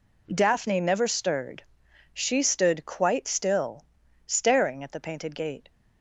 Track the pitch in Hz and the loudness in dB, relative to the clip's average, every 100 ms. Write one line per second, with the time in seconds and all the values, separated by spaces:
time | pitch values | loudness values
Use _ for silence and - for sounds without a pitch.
0 | _ _ - 185 202 247 220 185 175 196 | _ _ -6 2 2 2 0 0 2 2
1 | 233 - 185 143 123 - - _ _ _ | 0 0 -2 -2 -4 -16 -20 _ _ _
2 | _ - - 254 285 - 180 160 - - | _ -8 -2 0 0 4 2 2 -4 0
3 | 180 254 - - 190 196 127 110 _ _ | 0 0 -2 -4 0 0 -2 -8 _ _
4 | _ _ - - 226 262 170 135 139 156 | _ _ -6 0 4 4 4 -2 -10 -8
5 | - 156 160 151 160 131 - _ _ _ | -8 -8 -8 -6 -6 -6 -16 _ _ _